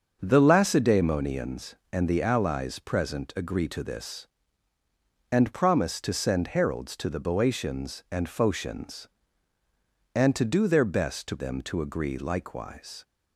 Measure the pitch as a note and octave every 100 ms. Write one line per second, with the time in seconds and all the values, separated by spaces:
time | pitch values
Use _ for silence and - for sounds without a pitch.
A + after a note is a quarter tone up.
0 | _ _ F#2+ C#3 C#3+ F3+ G3 D#3+ A#2+ G#2
1 | E2 D2+ C#2 C2 B1 B1+ - - _ F#2
2 | F2 E2+ F#2 A#2+ F#2 C#2+ C2 - - G#2
3 | D2 D2 C2+ - F2 F#2 D#2+ - C#2 A#1
4 | - - - _ _ _ _ _ _ _
5 | _ _ _ B2 A#2 - F#3 E3 E2 -
6 | - G2 - F#2 F2+ F3 C#3 B1 B1+ -
7 | F#2 D2 C#2+ F2 B2+ - D#2 C2+ C2+ -
8 | _ F2+ E2+ - A2+ F2 C2 G#1+ - -
9 | - _ _ _ _ _ _ _ _ _
10 | _ A2+ C3+ - A2+ F3 G#3+ D#3+ A2+ F#2
11 | D2 - - C#2 C2+ C2 - F2+ D2 E2
12 | D2 C2 C2+ F2+ - - A1 - - -
13 | _ _ _